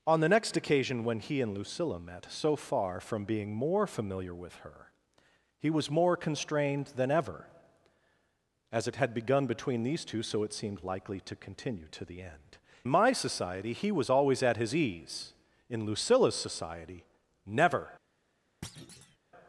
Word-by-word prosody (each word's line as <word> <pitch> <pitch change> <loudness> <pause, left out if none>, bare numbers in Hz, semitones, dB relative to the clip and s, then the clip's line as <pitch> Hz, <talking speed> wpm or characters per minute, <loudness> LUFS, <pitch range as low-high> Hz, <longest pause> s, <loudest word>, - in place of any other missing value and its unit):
On 160 0 +6
the 155 0 +4
next 210 -4 +5
occasion 135 -7 +2
when 115 -1 -1
he 135 +6 -2
and 110 -5 -2
Lucilla 100 - -4
met 85 +1 -15
so 150 -1 +1
far 90 -8 -3
from 105 -3 -5
being 105 -1 -3
more 170 - +1
familiar 95 - -6
with 85 -1 -14
her, - - -20 0.6
he 150 - 0
was 150 -2 0
more 175 +2 +5
constrained 150 -4 -1
than 130 +2 +1
ever. 170 - 0 1.2
As 115 +1 -1
it 115 - -4
had 120 -2 +1
begun 135 +4 +2
between 120 0 -2
these 155 +6 -2
two, 110 +1 -5
so 105 -1 -1
it 105 - -5
seemed 100 -4 -7
likely 95 +1 -6
to - - -11
continue 95 - -9
to 100 - -12
the 90 +1 -14
end. 80 -5 -19 0.3
My - - +7
society, 95 +6 -3
he 200 - -2
was 175 -9 0
always 135 0 +5
at 120 -4 +4
his 120 +5 -1
ease. 105 - -2 0.4
In 115 -3 -4
Lucilla's 105 -1 +5
society, 85 +2 -7 0.4
never! - - +3
115 Hz, 155 wpm, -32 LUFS, 100-145 Hz, 1.2 s, My